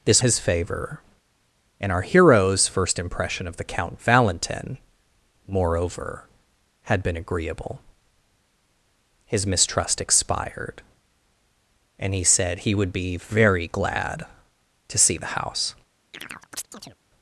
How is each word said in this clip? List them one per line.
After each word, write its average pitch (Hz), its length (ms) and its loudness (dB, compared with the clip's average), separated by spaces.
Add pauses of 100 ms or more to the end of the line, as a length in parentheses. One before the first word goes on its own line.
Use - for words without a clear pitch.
This 113 160 4
his - 220 2
favor, - 600 -4 (800)
and 95 120 -2
our 90 100 0
hero's 104 640 6
first - 320 -2
impression 90 480 -6
of 85 100 -8
the - 80 -8
Count - 380 -6
Valentin, 117 760 0 (680)
moreover, 90 800 -2 (600)
had 107 200 0
been 87 120 -2
agreeable. 82 640 -6 (1500)
His 98 200 -2
mistrust - 540 0
expired, - 840 -2 (1160)
and 98 160 -2
he 92 80 -2
said 90 360 0
he 110 140 0
would 98 180 0
be 90 240 -4
very 95 520 2
glad - 580 -4 (640)
to - 100 -4
see 90 200 2
the - 160 -8
house. - 420 -6 (1500)